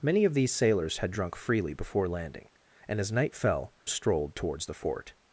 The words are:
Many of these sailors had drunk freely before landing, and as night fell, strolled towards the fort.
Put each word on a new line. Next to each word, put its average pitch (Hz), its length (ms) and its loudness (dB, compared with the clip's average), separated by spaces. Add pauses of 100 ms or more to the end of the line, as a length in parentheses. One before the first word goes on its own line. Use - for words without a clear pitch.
Many 190 240 4
of 170 80 2
these 135 180 4
sailors 101 460 2
had 92 140 -2
drunk 92 240 -4
freely 95 380 -2
before 95 340 0
landing, 85 420 -6 (380)
and 107 140 -2
as 98 100 -2
night 123 240 0
fell, 76 380 0 (140)
strolled 76 480 0
towards 78 320 -4
the 80 60 -10
fort. - 420 -6 (180)